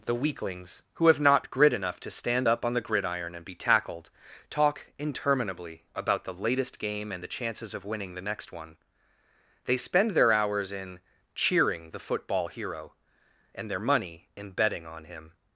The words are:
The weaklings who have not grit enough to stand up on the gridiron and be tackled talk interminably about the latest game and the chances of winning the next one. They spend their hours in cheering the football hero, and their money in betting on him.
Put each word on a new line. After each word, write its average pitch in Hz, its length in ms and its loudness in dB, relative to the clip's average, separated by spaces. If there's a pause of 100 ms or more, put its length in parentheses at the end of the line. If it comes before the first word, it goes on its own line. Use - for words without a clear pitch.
The 120 80 0
weaklings 101 640 -4 (140)
who 165 120 6
have 156 120 8
not 143 320 6
grit 131 220 6
enough 95 260 -2
to 107 120 -10
stand 123 380 2
up 117 180 4
on 120 80 2
the 120 80 2
gridiron 87 540 -2
and 85 100 -12
be 92 120 -12
tackled 101 540 0 (380)
talk - 480 0
interminably 113 880 -2 (100)
about 98 300 0
the 95 100 -6
latest 120 460 -2
game 107 320 -6
and 90 140 -8
the - 100 -10
chances 113 400 -6
of 98 120 -8
winning 101 280 -6
the 90 80 -8
next 104 320 -8
one. 80 240 -12 (880)
They 127 120 2
spend 202 340 2
their 131 200 4
hours 104 400 0
in 95 280 -8 (360)
cheering 95 560 2
the 101 80 -10
football 98 500 -2
hero, 85 440 -8 (640)
and 104 160 -8
their 95 80 -2
money 104 580 -2
in 101 140 -10
betting 98 340 0
on 80 200 -12
him. 80 280 -14 (220)